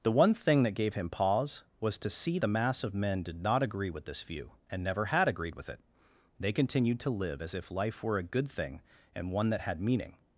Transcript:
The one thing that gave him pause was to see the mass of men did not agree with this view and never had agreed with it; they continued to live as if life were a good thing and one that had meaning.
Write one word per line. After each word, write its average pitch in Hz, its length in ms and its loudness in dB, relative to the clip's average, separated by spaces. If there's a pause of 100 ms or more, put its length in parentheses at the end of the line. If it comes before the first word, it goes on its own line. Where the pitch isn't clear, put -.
The 113 80 4
one 165 220 6
thing 147 300 4
that 113 80 4
gave 107 240 0
him 87 160 -2
pause 107 500 2 (180)
was 110 200 0
to 104 100 -4
see 170 340 0
the - 40 2
mass 113 380 0
of 104 80 -4
men 98 300 0
did 85 200 -8
not 117 200 2
agree 101 260 -2
with 78 160 -6
this - 180 -6
view 73 300 -10 (180)
and 92 140 -4
never 95 220 0
had 165 220 2
agreed 85 260 -4
with - 160 -12
it; - 100 -12 (580)
they 101 140 0
continued 123 480 2
to 143 100 -2
live 92 300 -4
as 82 140 -6
if 90 160 -8
life 101 320 -2
were 110 160 0
a 92 40 -2
good 131 280 -2
thing 71 320 -6 (320)
and 90 180 -4
one 104 160 2
that 110 140 0
had 87 180 -4
meaning. 113 380 -2 (180)